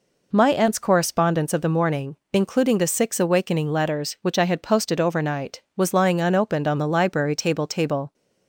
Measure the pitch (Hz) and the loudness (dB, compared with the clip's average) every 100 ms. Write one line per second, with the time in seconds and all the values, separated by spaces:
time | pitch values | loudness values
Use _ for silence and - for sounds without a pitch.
0 | _ _ _ 208 254 - 220 - - 180 | _ _ _ 2 4 4 0 0 2 2
1 | 170 - 170 165 151 170 160 160 165 143 | 2 0 2 0 0 -2 0 0 0 -2
2 | 135 143 _ 196 190 254 262 208 175 - | -6 -14 _ 0 0 2 2 2 0 0
3 | 233 - 175 180 - 165 151 156 156 151 | -2 0 2 2 2 -2 0 -2 -2 -4
4 | 147 - 185 180 175 175 - 220 - 165 | -6 -6 -4 0 0 -2 0 -2 0 0
5 | 170 165 147 143 139 - _ - 185 185 | 0 0 -2 -4 -8 -14 _ -4 0 2
6 | 185 170 175 185 214 156 147 147 151 165 | 2 2 2 0 0 -2 0 -2 0 0
7 | 185 160 143 147 170 160 151 - 156 143 | 0 0 -2 -2 -2 -2 -4 -2 -2 -2
8 | 143 _ _ _ | -6 _ _ _